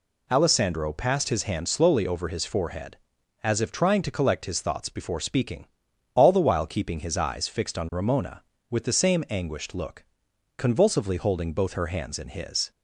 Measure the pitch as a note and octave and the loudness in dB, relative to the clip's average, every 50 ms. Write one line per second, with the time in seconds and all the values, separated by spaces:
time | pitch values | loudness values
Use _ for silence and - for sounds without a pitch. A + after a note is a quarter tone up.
0 | _ _ _ _ _ _ B2+ C#3 E3+ D#3 - - G#2+ F#2 D#2 D#2 D2+ D2+ D2+ - | _ _ _ _ _ _ 4 4 4 4 4 2 2 0 0 -2 -2 -4 -4 -2
1 | - B2+ C3+ C#3+ - - A#2+ G#2 - - F2+ D#2 E2 - - - D#3 F3+ D#3+ A2+ | -2 -2 0 0 0 -2 -2 -2 -2 -4 -4 -4 -2 -4 2 4 4 4 6 4
2 | F#2 F2 F2+ E2 F2 D#2+ E2 E2 - - - G#2 F2 D#2 - E2 - C#2+ - _ | 2 0 -2 -2 -4 -4 -4 -6 -6 -2 -2 -2 -2 -2 -6 -10 -12 -12 -16 _
3 | _ _ _ _ _ _ _ _ - A2 G#2+ G2 A2 - - - E3 F#3 G#3 G3+ | _ _ _ _ _ _ _ _ -2 -2 0 0 -2 -4 0 0 2 2 2 2
4 | E3 C3+ - - C#3 A#2+ F#2+ - - F#2+ F2 - - - C#2+ - - - _ F#2+ | 0 -2 -2 0 2 2 2 0 -4 -6 -6 -4 -2 -2 -4 -4 -6 -8 _ -8
5 | - - F2+ D#2 - - - C3+ A#2+ - E2+ - - _ _ _ _ _ _ _ | -6 -4 -6 -4 -4 -2 0 -2 -2 -2 -8 -12 -12 _ _ _ _ _ _ _
6 | _ _ _ B2 C3+ E3+ F#3 G3 E3 B2 F2+ D#2 D#2+ - - G#2+ - - E2+ D#2 | _ _ _ 8 8 8 8 6 4 4 2 2 0 -2 -2 -4 -2 -2 -4 -6
7 | E2 E2+ D#2+ F#2 D#2+ C#2 A#1+ C#2 - - - - G#2+ - - - E2 E2 E2+ F2+ | -4 -4 -2 0 -2 -2 -2 -6 -8 -6 -4 -4 -4 -4 -4 -6 -6 -4 -4 -2
8 | F#2+ A2+ C3+ C3+ F2+ - - - _ _ _ _ _ _ A#2 A#2 - B2+ A2+ - | 0 2 0 0 -2 -4 -10 -14 _ _ _ _ _ _ -4 -2 0 0 0 2
9 | - F#3 F#3 E3+ D3 - A2 F#2+ F2+ D#2 D2+ D2 - - - F2+ D#2+ - - - | 2 2 2 2 0 -2 -4 -4 -2 -4 -6 -8 -10 -8 -6 -6 -6 -6 -8 -16
10 | _ _ _ _ _ _ _ _ _ _ _ - - B2 A#2 D#3+ G3 A3 - D3 | _ _ _ _ _ _ _ _ _ _ _ -2 0 0 4 4 4 4 4 0
11 | G#2 F#2+ F#2 E2 - G#2+ F#2+ E2 E2+ E2 D2+ - F#2+ F#2 - F#2+ F2 D#2+ F2+ F2+ | 0 0 -2 0 2 0 0 0 -2 -4 0 0 -2 -2 0 -4 -4 -2 -4 -6
12 | C#2 - - - C2+ B1+ - F#2+ D#2 - - - - - _ _ | -6 -6 -10 -10 -10 -10 -10 -10 -12 -6 -4 -4 -4 -4 _ _